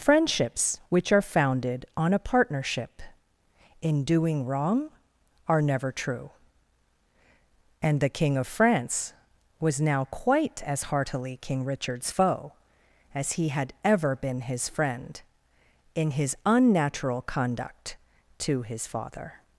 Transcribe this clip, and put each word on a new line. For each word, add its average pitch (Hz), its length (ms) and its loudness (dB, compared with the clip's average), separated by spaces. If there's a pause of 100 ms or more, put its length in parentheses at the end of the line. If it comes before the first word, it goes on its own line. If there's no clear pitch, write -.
Friendships - 760 2 (100)
which 180 220 2
are 202 100 6
founded 131 640 0 (100)
on 165 160 2
a 202 60 4
partnership - 840 -2 (800)
in 151 200 2
doing 160 440 0
wrong, 175 420 0 (580)
are 160 140 4
never 135 300 0
true; 131 400 -8 (1500)
and 151 160 2
the 139 100 2
King 143 260 0
of 127 120 -2
France 208 680 0 (460)
was 156 200 0
now 143 260 2
quite - 600 -2
as 143 180 -4
heartily 131 540 -4
King 131 260 -6
Richard's 127 460 -6
foe, 170 460 0 (600)
as 143 200 -4
he 165 160 0
had 135 240 -4 (100)
ever 160 320 2
been 127 240 -6
his 123 300 -6
friend 135 520 -4 (720)
in 156 160 0
his 135 340 -2
unnatural 170 760 4
conduct - 760 -6 (400)
to 135 240 -2
his 113 260 -10
father. - 540 -10 (160)